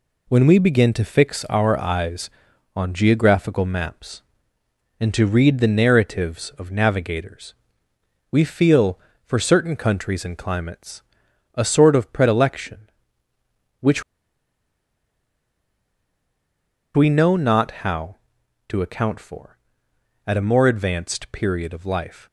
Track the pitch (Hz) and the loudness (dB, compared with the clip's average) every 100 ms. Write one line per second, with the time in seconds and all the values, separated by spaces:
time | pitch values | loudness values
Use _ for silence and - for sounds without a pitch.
0 | _ _ _ 127 135 196 185 127 120 113 | _ _ _ 4 6 6 4 2 2 0
1 | 104 - 143 - - 107 107 - 90 90 | -2 0 0 -2 -4 -2 0 -2 -2 -4
2 | 85 87 - _ _ _ _ - 92 87 | -6 -8 -16 _ _ _ _ -8 -6 0
3 | 107 113 110 98 - 98 92 92 80 - | 2 4 2 2 -2 -6 -4 -6 -8 -12
4 | - - _ _ _ _ _ _ _ _ | -20 -20 _ _ _ _ _ _ _ _
5 | 110 107 107 113 139 131 117 107 120 120 | -4 0 2 4 2 2 0 2 4 4
6 | - - 85 80 - - 90 98 110 95 | 2 -4 -8 -8 -16 -16 -10 0 0 0
7 | 85 82 98 - - _ _ _ _ _ | -6 -10 -10 -20 -20 _ _ _ _ _
8 | _ _ _ 139 160 - 170 147 98 90 | _ _ _ -2 -2 0 4 4 2 -4
9 | _ _ _ 120 - 175 165 147 113 98 | _ _ _ -4 2 2 2 -4 -2 -2
10 | - 95 90 87 - 90 82 - - - | -4 -8 -8 -10 -8 -6 -8 -14 -20 -20
11 | _ _ _ _ _ - 113 - 156 143 | _ _ _ _ _ -6 -2 6 6 6
12 | - - 123 110 131 - - - _ _ | -2 0 2 2 0 -2 -18 -18 _ _
13 | _ _ _ _ _ _ _ _ 135 143 | _ _ _ _ _ _ _ _ -2 -2
14 | - _ _ _ _ _ _ _ _ _ | -6 _ _ _ _ _ _ _ _ _
15 | _ _ _ _ _ _ _ _ _ _ | _ _ _ _ _ _ _ _ _ _
16 | _ _ _ _ _ _ _ _ _ 143 | _ _ _ _ _ _ _ _ _ 0
17 | 151 147 165 185 127 110 107 - 101 82 | 2 4 2 2 2 0 0 -6 -6 -6
18 | 80 - _ _ _ _ - 101 87 - | -10 -18 _ _ _ _ -8 -6 -6 -4
19 | 110 - - - - _ _ _ _ _ | -6 -6 -16 -20 -20 _ _ _ _ _
20 | _ _ - 104 104 120 131 113 95 87 | _ _ -6 -4 0 2 2 0 -4 -6
21 | 85 - - - 104 90 85 82 95 92 | -8 -12 -12 -6 -4 -4 -6 -10 -6 -6
22 | 82 - - | -6 -18 -20